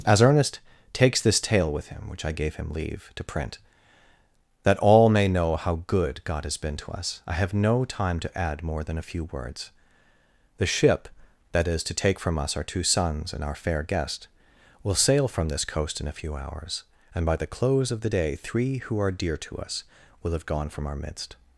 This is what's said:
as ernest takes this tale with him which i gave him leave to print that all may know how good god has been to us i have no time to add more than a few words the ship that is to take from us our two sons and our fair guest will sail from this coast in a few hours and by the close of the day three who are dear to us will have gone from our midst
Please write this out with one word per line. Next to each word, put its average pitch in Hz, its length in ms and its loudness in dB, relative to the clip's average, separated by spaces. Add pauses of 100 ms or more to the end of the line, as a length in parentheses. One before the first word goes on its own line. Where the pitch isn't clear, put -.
as 104 160 6
ernest 139 380 6 (340)
takes 131 280 4
this - 180 4
tale 87 320 2
with 73 160 -4
him - 220 -14
which - 160 -12
i 80 60 -2
gave 78 240 -2
him 78 160 -6
leave 78 440 -8
to - 80 -10
print - 360 -6 (1040)
that 98 160 4
all 110 300 8
may 104 180 6
know 87 280 2
how 85 320 -2
good 82 360 -2
god 76 200 -6
has 73 140 -6
been 73 200 -6
to - 140 -12
us - 360 -10
i - 60 -4
have 92 200 0
no 110 320 2
time 90 340 -2
to - 180 -6
add 78 260 -4
more 78 200 -4
than 80 140 -4
a 80 100 -8
few 82 180 -6
words 64 460 -10 (840)
the 98 80 0
ship - 420 4 (440)
that 85 160 2
is 82 160 -2
to - 100 -6
take 98 260 2
from 82 200 0
us 69 180 -2
our 78 60 -4
two 90 200 -6
sons 80 500 0
and 76 100 -6
our 73 120 -4
fair 78 280 -2
guest 80 440 -4 (560)
will 101 120 0
sail 135 320 4
from 80 220 -2
this 71 160 -2
coast - 360 -4
in 76 60 -4
a 73 60 -6
few 76 220 -8
hours 71 480 -10 (300)
and 87 120 0
by 80 100 2
the 78 120 -4
close 131 440 0
of 110 100 -4
the 113 80 -2
day 85 300 0
three 127 420 -2
who 110 200 -4
are 98 120 2
dear 87 260 -2
to - 200 -12
us - 260 -8 (400)
will 85 80 -2
have 82 140 -4
gone 76 240 -2
from 73 180 -6
our 71 100 -6
midst 73 380 -10 (240)